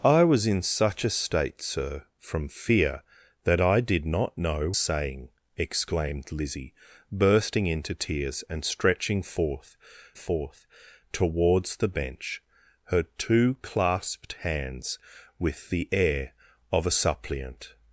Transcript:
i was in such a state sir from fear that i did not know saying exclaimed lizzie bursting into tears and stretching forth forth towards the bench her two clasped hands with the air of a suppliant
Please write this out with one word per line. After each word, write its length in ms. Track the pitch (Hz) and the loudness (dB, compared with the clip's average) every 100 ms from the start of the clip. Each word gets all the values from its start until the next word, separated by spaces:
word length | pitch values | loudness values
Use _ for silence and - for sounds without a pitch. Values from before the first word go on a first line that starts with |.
i 200 | 131 156 | 6 6
was 240 | 170 135 107 | 6 4 4
in 160 | 95 | 2
such 420 | - - 107 - | 0 2 0 0
a 40 | 117 | -2
state 500 | - - 82 71 - | -2 -2 0 -2 -4
sir 440 | - - 69 69 - _ | -6 -4 -4 -8 -12 _
from 280 | - 80 73 | -8 -6 -6
fear 560 | - - 113 73 65 _ _ _ _ | -8 2 4 4 -2 _ _ _ _
that 180 | - 87 | 0 4
i 200 | 90 104 | 4 4
did 240 | 120 87 | 2 0
not 320 | 78 82 120 - | 0 0 -2 -2
know 340 | 85 78 78 95 | -2 0 0 0
saying 520 | - 76 71 67 64 _ _ - | 0 -2 -4 -8 -16 _ _ -8
exclaimed 760 | 80 - - 82 76 71 - | -4 -4 -2 -2 -2 -6 -8
lizzie 420 | 76 73 69 65 _ - - _ | -6 -6 -8 -12 _ -20 -20 _
bursting 540 | 98 98 107 - 113 92 | 2 4 4 4 0 0
into 280 | 80 - | -2 -4
tears 500 | - - 76 69 - - | -8 -4 -2 -4 -6 -8
and 160 | 82 | -6
stretching 580 | - - 95 - - 101 | -4 0 2 2 -2 -2
forth 540 | - - 80 67 - _ - - - | -2 -2 -2 -4 -12 _ -20 -20 -20
forth 520 | - - 82 71 - _ - - - _ | -14 -6 -4 -4 -14 _ -20 -20 -20 _
towards 640 | - 90 82 85 92 92 - | -2 -2 2 4 4 0 -2
the 120 | 107 | -2
bench 540 | 82 65 65 - - _ _ _ _ - | -2 -6 -8 -12 -12 _ _ _ _ 0
her 180 | 90 85 - | 0 0 -10
two 380 | - 113 123 131 | 2 4 4 0
clasped 720 | - 110 90 90 - - - - | -6 0 0 0 -4 -8 -12 -8
hands 560 | 87 78 65 65 - - - - - _ | -4 -4 -6 -8 -10 -10 -14 -20 -20 _
with 300 | 85 - - | -4 -4 -4
the 180 | 87 - | -4 -2
air 420 | 98 87 71 65 _ _ _ _ | 2 2 0 -6 _ _ _ _
of 140 | 90 82 | 0 2
a 60 | |
suppliant 840 | - 85 71 - 69 65 - - _ _ | 2 0 -2 -6 -8 -8 -14 -20 _ _